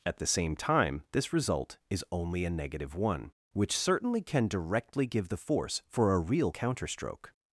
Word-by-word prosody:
At - - -1
the - - -5
same 80 -2 +3
time 70 0 +3
this 135 0 0
result 165 -6 0
is - - -2
only 90 0 -2
a 85 - -1
negative 75 -2 -5
one, 95 -5 -1 0.2
which 100 0 +2
certainly 230 +5 +2
can 140 - +2
directly 105 - -1
give 110 -7 -2
the - - -3
force - - -1
for 105 -4 +4
a 95 - +4
real 80 - +2
counterstroke. 125 +2 -5
100 Hz, 175 wpm, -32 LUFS, 85-125 Hz, 0.2 s, for